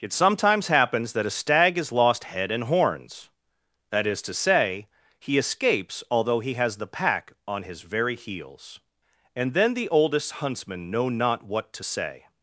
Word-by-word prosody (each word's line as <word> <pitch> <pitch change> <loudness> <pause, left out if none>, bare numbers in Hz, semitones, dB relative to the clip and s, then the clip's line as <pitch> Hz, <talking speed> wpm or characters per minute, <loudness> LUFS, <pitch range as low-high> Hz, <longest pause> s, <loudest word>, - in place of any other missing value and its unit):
It - - -9
sometimes 205 +3 +4
happens 120 -7 +3
that 105 - -1
a - - -2
stag 170 - +4
is 160 -7 -3
lost 120 -1 +3
head 95 +1 -4
and 115 +2 -2
horns; 100 - -1 0.6
that 105 +1 +1
is 100 -2 -2
to - - -7
say, 100 +3 +2 0.3
he 140 - -1
escapes 140 - 0
although 120 0 +1
he 130 +3 -5
has 120 -4 -1
the - - -8
pack - - -1
on 100 0 -5
his 90 -2 -13
very 115 +7 -2
heels, 105 -7 -13 0.6
and 125 +1 -2
then 225 +6 +3
the 240 -3 -3
oldest 150 -2 +2
huntsmen 95 - -7
know 120 +5 -1
not 120 -1 -1
what 110 +1 -5
to - - -11
say. - - -6
120 Hz, 175 wpm, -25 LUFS, 105-150 Hz, 0.6 s, sometimes